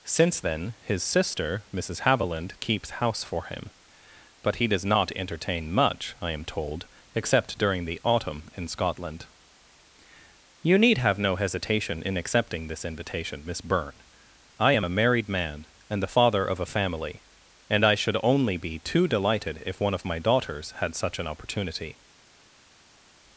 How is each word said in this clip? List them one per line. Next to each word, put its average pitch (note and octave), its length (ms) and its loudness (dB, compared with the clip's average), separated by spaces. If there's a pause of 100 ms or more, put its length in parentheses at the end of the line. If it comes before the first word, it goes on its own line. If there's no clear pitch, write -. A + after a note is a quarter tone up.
Since - 360 4
then, E2+ 420 -2
his F#2+ 220 -2
sister, - 680 0
Missus F2+ 300 -6
Haviland, F#2 580 0
keeps - 420 -4
house A#2 220 0
for E2 220 -6
him; - 240 -10 (720)
but G#2 140 0
he A#2+ 100 2
does G2+ 180 2
not G2 320 4
entertain E2 560 -4
much, A#2+ 500 0
I E2+ 100 -2
am D2+ 120 -6
told, D#2 440 -6 (260)
except - 460 0
during F#2+ 260 2
the E2+ 180 -6
autumn E2 520 0
in F2 120 -6
Scotland. E2+ 600 -4 (1300)
You F3+ 160 4
need A3+ 200 6
have G#2+ 200 2
no G2 180 2
hesitation F#2+ 640 -2
in F#2+ 160 -2
accepting E2+ 500 -2
this D#2+ 180 -8
invitation, D#2+ 600 -8
Miss E2+ 160 -6
Byrne. D#2+ 420 -2 (540)
I B2+ 160 4
am G#2 140 2
a F2 60 -2
married A2 400 2
man, D#2+ 380 -4 (220)
and G#2 140 -2
the F#2+ 60 -4
father G#2+ 360 4
of F#2+ 140 -2
a F2+ 60 -2
family, E2 580 -4 (460)
and G#2+ 160 4
I G#2 100 6
should G2+ 280 0
only A#2+ 340 4
be E2 220 -6
too F3 280 2
delighted G2+ 580 0
if F2+ 140 -6
one G2+ 160 2
of - 100 -6
my E2+ 140 -2
daughters D#2+ 540 0
had E2+ 220 -4
such - 240 -4
an E2+ 80 -4
opportunity." D#2+ 720 -6 (1400)